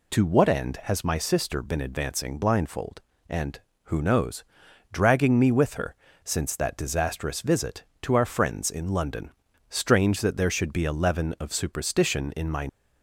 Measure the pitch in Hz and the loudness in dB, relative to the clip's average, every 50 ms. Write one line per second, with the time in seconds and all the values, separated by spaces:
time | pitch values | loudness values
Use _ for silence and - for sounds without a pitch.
0 | _ _ - 117 101 80 87 127 196 180 95 69 64 64 - - - - 101 - | _ _ 2 2 2 6 6 4 6 6 2 0 -2 -4 -6 -6 -4 -4 -4 -2
1 | - 87 80 87 - - 180 170 - - - 69 60 - 80 76 67 65 65 73 | 0 -2 -2 -2 0 0 0 0 0 -2 -6 -6 -4 -2 -4 -4 -4 -4 -4 -4
2 | 71 67 - - 67 64 69 73 95 104 113 107 82 - - - - - - - | -4 -4 -4 -6 -6 -6 -6 -2 0 2 2 2 0 -2 -4 -8 -10 -10 -12 -18
3 | _ _ _ _ _ - - - 76 71 - - _ _ _ _ _ - 82 78 | _ _ _ _ _ -6 -4 -4 -4 -4 -6 -10 _ _ _ _ _ -4 -2 0
4 | 73 90 120 120 71 58 - - - _ _ _ - - - _ _ _ - 85 | 2 2 2 2 0 -2 -6 -12 -16 _ _ _ -20 -20 -20 _ _ _ -2 4
5 | 95 113 127 127 139 127 123 120 127 131 120 123 151 - - - - - - _ | 4 4 6 6 4 4 6 6 6 4 4 4 2 2 0 -8 -8 -8 -10 _
6 | _ _ _ _ _ - - 87 73 - - - 76 64 - - 78 67 76 85 | _ _ _ _ _ -4 -2 -2 -2 -2 -2 -4 -4 -4 -4 -6 -8 -4 0 0
7 | 80 82 - - - 76 - - - 127 165 135 73 58 - - _ _ _ _ | 0 -2 -2 -4 -6 -6 -6 -4 0 0 0 0 0 -6 -8 -14 _ _ _ _
8 | - - 127 120 120 - - - 104 71 53 50 52 - - 80 82 92 98 90 | -2 2 2 2 2 0 0 0 0 0 0 -4 -6 -6 -4 -4 -4 -2 -2 -2
9 | 80 71 - - - - _ _ _ _ _ _ _ _ - - - - 127 95 | -2 -2 -6 -8 -10 -12 _ _ _ _ _ _ _ _ -8 -8 2 4 4 6
10 | 98 101 101 - - 98 87 - 92 90 - - 95 78 - 90 82 76 73 76 | 6 4 2 2 0 -2 0 2 0 0 2 0 -2 -2 0 -2 0 0 0 0
11 | 90 90 80 82 80 80 - _ 78 76 - - - 80 _ 76 73 - - 185 | 0 0 2 2 -2 -2 -4 _ -8 -6 -4 -6 -6 -4 _ -4 -6 -2 0 0
12 | 180 - - 71 69 71 - - 82 80 78 73 71 69 _ _ _ _ _ _ | 0 2 0 -2 -4 -4 -4 -4 -4 -2 -2 -4 -6 -8 _ _ _ _ _ _